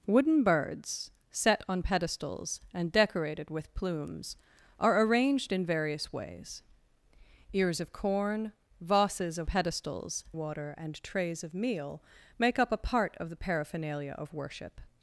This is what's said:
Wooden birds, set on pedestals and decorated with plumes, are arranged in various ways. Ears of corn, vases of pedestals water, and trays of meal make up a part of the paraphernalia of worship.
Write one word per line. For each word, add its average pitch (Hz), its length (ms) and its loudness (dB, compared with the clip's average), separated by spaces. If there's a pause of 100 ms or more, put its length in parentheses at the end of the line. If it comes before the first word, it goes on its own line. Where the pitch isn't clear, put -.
Wooden 277 360 6
birds, - 680 0 (200)
set - 380 2
on 180 140 0
pedestals - 800 -2 (120)
and 170 180 -2
decorated 160 580 2
with 156 240 -8
plumes, 156 640 -4 (440)
are 214 220 6
arranged 247 500 4
in 185 140 0
various 156 480 -2
ways. - 500 -10 (880)
Ears 185 280 2
of - 120 -6
corn, 208 640 0 (260)
vases 180 580 2
of 160 120 -2
pedestals - 840 -2
water, 151 480 -6
and 156 240 -10
trays 170 400 -4
of 160 100 -10
meal 180 500 -4 (360)
make 240 200 4
up 247 140 4
a 208 40 2
part - 420 0
of 165 100 -6
the 165 80 -10
paraphernalia 151 800 -4
of 151 160 -10
worship. - 480 -10 (220)